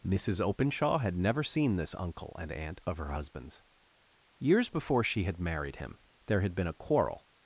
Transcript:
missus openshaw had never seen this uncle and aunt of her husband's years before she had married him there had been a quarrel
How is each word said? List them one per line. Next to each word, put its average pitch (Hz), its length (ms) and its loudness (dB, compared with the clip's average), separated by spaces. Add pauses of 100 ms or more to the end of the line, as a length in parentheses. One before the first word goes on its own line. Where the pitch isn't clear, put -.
missus 95 380 2
openshaw 139 560 2
had 101 180 0
never 110 280 2
seen 143 320 2
this 82 180 -2
uncle - 460 -8
and 82 120 -8
aunt 78 360 -8
of 78 100 -2
her 76 140 -6
husband's 73 500 -8 (760)
years 196 300 4
before - 340 2
she 104 200 0
had 87 160 -2
married 78 360 -2
him - 240 -12 (260)
there 101 160 4
had 95 140 0
been 92 120 0
a 82 60 -2
quarrel - 540 0 (180)